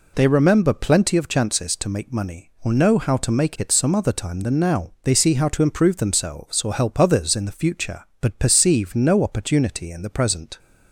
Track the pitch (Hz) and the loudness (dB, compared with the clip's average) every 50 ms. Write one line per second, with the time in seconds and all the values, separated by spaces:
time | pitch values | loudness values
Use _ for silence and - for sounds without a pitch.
0 | _ _ _ 139 135 135 139 143 143 170 208 220 185 143 113 - - - 147 190 | _ _ _ 0 2 4 4 4 4 4 4 4 2 2 -2 -2 0 2 2 4
1 | 196 - - 170 156 - - 139 120 104 - - 87 87 - - - 101 101 101 | 4 2 0 -2 -2 0 -2 -2 -2 0 -4 -6 -4 -6 -8 -6 -4 -6 -6 -6
2 | 117 - 131 107 101 90 85 87 - _ _ _ - 120 117 131 160 208 226 180 | -6 -6 -6 -6 -6 -6 -8 -14 -18 _ _ _ -4 -2 2 2 4 4 2 2
3 | - - 135 123 - - 113 127 156 156 - - 101 - - - - 131 180 214 | 0 0 -2 -2 0 -2 0 0 -2 -2 -4 -6 -4 -2 -2 0 0 0 0 0
4 | 190 - - - - 87 87 92 98 117 131 147 175 180 165 101 85 - - _ | 0 0 -2 -2 -6 -6 -8 -6 -4 -2 0 0 0 0 0 -2 -4 -8 -16 _
5 | _ 135 131 - - 160 156 127 156 151 - - 156 151 - - 160 180 180 - | _ 0 2 2 2 2 2 2 0 -2 0 0 0 0 2 2 2 2 2 0
6 | 110 101 - - - 85 71 73 - _ - - - 110 98 - 123 113 - 127 | -2 -2 -2 -2 -4 -6 -12 -14 -14 _ -8 -6 -4 -4 -2 -2 -2 -2 4 2
7 | 165 185 165 104 80 - - 110 98 101 - - - 165 175 - - - 85 - | 4 4 4 0 2 0 0 0 -2 -8 -6 -4 -4 -4 -2 -4 -10 -10 -10 -16
8 | - _ _ _ - 113 - - - 120 - - - 185 165 117 98 90 - 117 | -18 _ _ _ -4 -4 -2 0 0 2 2 4 4 4 2 2 0 -2 -2 0
9 | 123 151 190 214 143 - - 110 - - 151 147 135 98 - - 87 82 85 85 | 2 2 2 2 0 -2 -4 -6 -4 0 0 0 0 0 -4 -8 -14 -12 -12 -10
10 | 87 107 _ - 127 110 - 82 82 - - - _ _ _ _ _ _ | -12 -8 _ -2 -2 -2 -2 -4 -8 -16 -20 -20 _ _ _ _ _ _